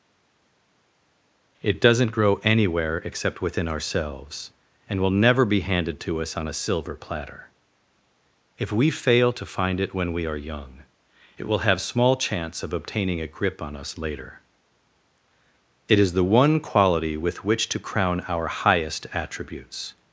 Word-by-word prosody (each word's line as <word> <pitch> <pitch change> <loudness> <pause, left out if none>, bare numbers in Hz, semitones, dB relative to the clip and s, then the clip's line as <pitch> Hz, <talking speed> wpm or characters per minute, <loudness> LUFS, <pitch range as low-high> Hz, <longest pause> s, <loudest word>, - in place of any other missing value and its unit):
It - - 0
doesn't 120 -1 +6
grow 105 -3 +2
anywhere 85 -7 +3
except - - -4
within 85 - -2
ourselves 75 -2 -5 0.4
and 95 - -2
will 95 0 +2
never 120 +7 +5
be 105 -1 +2
handed 90 -4 -2
to 80 -2 -4
us 80 0 -5
on 80 - -4
a 80 - -6
silver - - -3
platter. - - -10 1.1
If - - -5
we 125 +9 +4
fail 125 -4 +4
to - - -9
find 95 0 -2
it 95 - -2
when 90 -2 -2
we 85 0 -3
are 80 -1 -4
young 75 -3 -11 0.5
it - - -10
will 105 -1 +1
have 95 -4 +3
small 125 +6 +3
chance 85 -10 -3
of - - -7
obtaining 95 -6 -3
a 80 - -4
grip 95 +4 -4
on 75 -1 -8
us 70 - -9
later. 75 -5 -8 1.5
It 105 - +6
is 100 -3 +4
the 95 +1 +2
one 130 +12 +5
quality 85 - +2
with 85 +4 -4
which 110 +2 +1
to - - -2
crown 90 -3 -1
our 85 -2 -2
highest 80 0 +1
attributes. - - -8
90 Hz, 155 wpm, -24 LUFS, 80-105 Hz, 1.5 s, doesn't